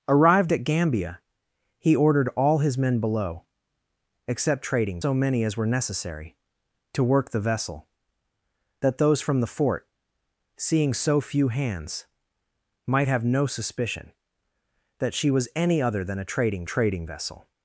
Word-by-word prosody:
Arrived 165 +6 +6
at 165 - +1
Gambia, 125 - 0 0.6
he 160 -1 +4
ordered 145 -3 +4
all 145 +5 +4
his 145 -3 +1
men 130 -3 +1
below, 105 -6 -3 0.8
except 130 +3 -1
trading 110 -11 -2
so 135 +10 -1
many 130 -3 +1
as 110 -2 -3
were 110 -1 -1
necessary 95 -9 -3 0.6
to 135 - +1
work 135 +2 +2
the 115 - -2
vessel, 110 -8 -3 0.9
that 130 -2 +1
those 150 -2 +4
from 140 -3 0
the 120 - 0
fort, 95 - -2 0.7
seeing 150 -5 +1
so 145 +3 +2
few 140 0 0
hands, 115 - -5 0.8
might 135 +2 +2
have 125 -3 +1
no 130 +4 +2
suspicion 120 -2 -5 0.9
that - - -2
she 145 - +2
was 130 -3 +1
any 165 -1 +2
other 105 -6 -1
than 100 +1 -6
a 95 - -6
trading 100 -4 -2
trading 95 -3 -1
vessel. - - -9
125 Hz, 145 wpm, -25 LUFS, 110-145 Hz, 0.9 s, Arrived